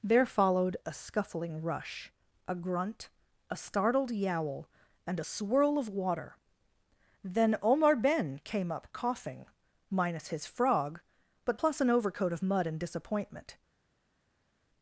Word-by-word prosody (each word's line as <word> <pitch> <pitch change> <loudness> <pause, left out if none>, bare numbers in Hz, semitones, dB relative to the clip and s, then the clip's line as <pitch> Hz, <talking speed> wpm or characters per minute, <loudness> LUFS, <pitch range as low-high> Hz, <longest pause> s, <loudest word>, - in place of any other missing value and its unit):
There 230 +5 +7
followed 185 -4 +3
a - - -7
scuffling 170 -6 -4
rush, 165 +1 -6 0.4
a 185 - -2
grunt, 180 +4 -4 0.4
a - - -2
startled 240 +6 +1
yowl, 175 - -2 0.4
and 180 0 -3
a 160 - -4
swirl 270 - +2
of 265 -7 -1
water; 185 -5 -3 0.8
then 220 +3 +3
Omar 300 +8 +6
Ben 240 - +2
came 190 -6 -2
up 160 - -6
coughing, 245 0 -4 0.4
minus 175 -4 -1
his 160 -3 -5
frog, 240 - +1 0.4
but 240 -2 0
plus 315 +3 +1
an 270 - +4
overcoat 200 -7 +2
of 170 - -8
mud 190 -2 +2
and 160 -1 -4
disappointment. 175 +5 -6
195 Hz, 130 wpm, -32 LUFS, 175-240 Hz, 0.8 s, There